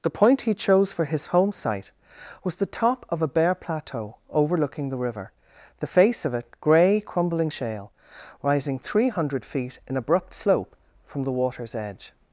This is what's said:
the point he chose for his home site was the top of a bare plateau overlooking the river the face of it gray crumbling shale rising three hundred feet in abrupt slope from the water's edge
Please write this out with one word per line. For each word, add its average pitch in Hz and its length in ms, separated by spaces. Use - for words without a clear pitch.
the 165 60
point 247 320
he 214 140
chose 196 360
for 165 140
his 147 220
home 190 240
site 107 400
was 180 120
the - 180
top 247 360
of 160 120
a 160 60
bare 165 260
plateau 139 640
overlooking 151 600
the 135 80
river 113 340
the 147 80
face 214 380
of 127 80
it 120 160
gray 180 420
crumbling 170 500
shale 110 420
rising 139 380
three 240 300
hundred 143 360
feet 127 440
in 135 80
abrupt 151 360
slope 147 440
from 139 220
the 131 100
water's 127 400
edge 107 380